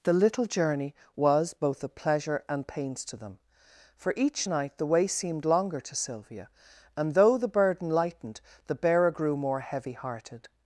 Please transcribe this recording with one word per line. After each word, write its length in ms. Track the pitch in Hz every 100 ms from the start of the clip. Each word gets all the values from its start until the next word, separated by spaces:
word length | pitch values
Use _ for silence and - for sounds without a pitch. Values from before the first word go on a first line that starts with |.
The 100 | -
little 320 | 175 214 214
journey 500 | 226 190 160 143 143 _ -
was 380 | - 143 147 170
both 300 | - 147 135
a 60 | 135
pleasure 540 | - 160 151 156 147 -
and 180 | 143 131
pains 380 | - 139 127
to 100 | -
them, 240 | - 104 104 _ _ _ - _
for 180 | _ 185 -
each 320 | 277 - 196
night 300 | 156 143 -
the 100 | 151
way 200 | 165 180
seemed 380 | - 180 160
longer 360 | 156 170 196 151
to 140 | -
Sylvia, 540 | - - 113 104 107 95 _ - - _ -
and 180 | 156
though 220 | 156 214 254
the 120 | 226
burden 400 | 202 196 175 170
lightened 520 | 160 170 - 110 110 _ - -
the 80 |
bearer 360 | 147 170 170 175
grew 260 | 160 151
more 260 | 143 139 135
heavy 320 | - 139 131
hearted. 560 | 120 131 117 - 120 - _